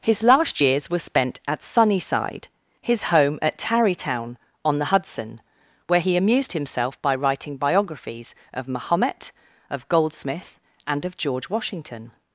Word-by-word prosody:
His 220 -1 +2
last 260 - +6
years 135 +1 +3
were 175 -2 0
spent 125 -1 0
at 145 +1 -3
"Sunnyside," 215 -5 +1 0.3
his 240 -2 0
home 150 -3 +4
at 155 - 0
Tarrytown, 150 - 0 0.3
on 150 -1 +1
the 150 +3 -2
Hudson, 115 - -1 0.5
where 175 0 +4
he 180 +1 +1
amused 235 +9 +3
himself 135 -5 -3
by 140 -2 +2
writing 135 +2 -2
biographies 145 - -2 0.2
of 130 0 -7
Mahomet, 130 +6 -1 0.4
of 140 -1 -7
Goldsmith, 155 -1 -1 0.3
and 145 +2 -2
of 180 0 -6
George 135 -7 -3
Washington. 155 - -6
150 Hz, 140 wpm, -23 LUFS, 135-185 Hz, 0.5 s, last